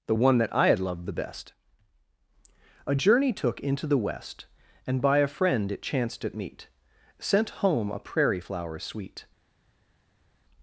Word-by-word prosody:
The 110 - +2
one 125 +3 +5
that 115 -2 +1
I - - +5
had 100 - +5
loved 90 -2 -4
the - - -4
best - - -8 1.3
A 140 - +2
journey 235 - +5
took 125 - -2
into 140 +1 -2
the 145 -2 +3
West, 105 - -6 0.4
And 130 0 -1
by 140 +1 +4
a 145 -1 +4
friend 135 - 0
it - - -6
chanced 120 -4 -3
at - - -4
meet - - -9 0.5
Sent 210 +2 +1
home 150 - 0
a 100 -1 -6
prairie 90 - +1
flower 85 -3 -7
sweet. 100 +1 -9
125 Hz, 160 wpm, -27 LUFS, 100-145 Hz, 1.3 s, one